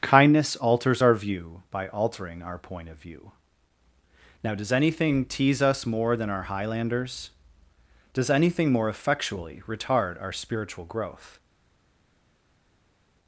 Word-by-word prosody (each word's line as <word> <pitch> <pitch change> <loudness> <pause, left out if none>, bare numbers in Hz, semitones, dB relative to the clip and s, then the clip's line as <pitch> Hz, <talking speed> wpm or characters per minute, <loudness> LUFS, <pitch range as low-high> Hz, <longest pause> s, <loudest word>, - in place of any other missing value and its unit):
Kindness 145 +2 +7
alters 120 +1 +2
our 120 -2 +8
view 95 -5 -7
by 95 -1 -5
altering 95 -5 -5
our 90 0 -10
point 90 -3 -14
of 80 -1 -18
view. 80 -1 -19 1.1
Now, 110 -2 -3
does 105 +3 -7
anything 150 -1 +2
tease 135 +1 +1
us 135 -2 +2
more 115 +1 +1
than 110 -3 -4
our 95 -2 -4
highlanders? 115 +5 -4 0.8
Does 130 +1 -1
anything 165 +1 +3
more 110 -3 +2
effectually 110 - -3
retard - - -1
our - - -7
spiritual 105 -6 -7
growth 85 - -9
115 Hz, 120 wpm, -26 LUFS, 95-135 Hz, 1.1 s, our